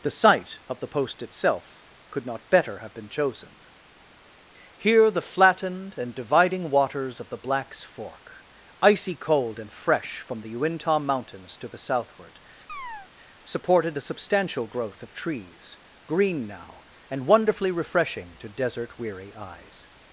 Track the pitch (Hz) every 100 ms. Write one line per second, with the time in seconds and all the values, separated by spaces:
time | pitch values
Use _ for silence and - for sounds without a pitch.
0 | 143 - 220 143 - - - 131 127 147
1 | 131 - 117 - 180 95 - - - -
2 | - 143 123 113 - 185 135 98 113 -
3 | 104 - 143 110 - - - - - -
4 | - - - - - - - - 214 226
5 | 220 175 - - 190 180 190 185 196 175
6 | 123 120 110 151 180 185 165 139 135 139
7 | 131 120 110 113 127 135 127 - - -
8 | 101 - - - - - - - 208 208
9 | - - - 151 120 110 104 - - 147
10 | - - - 117 110 117 156 165 170 156
11 | 139 135 117 95 92 - 120 - - 127
12 | - - - - - - - 1077 1017 880
13 | 784 - - - - - - 180 165 147
14 | - - - 202 190 - 110 120 110 -
15 | 123 - 170 135 90 - - - - -
16 | - 160 196 165 107 95 - - - -
17 | - 135 131 220 214 196 190 170 - 175
18 | 160 110 87 87 110 104 123 120 117 -
19 | 113 95 101 107 98 85 - - - -
20 | -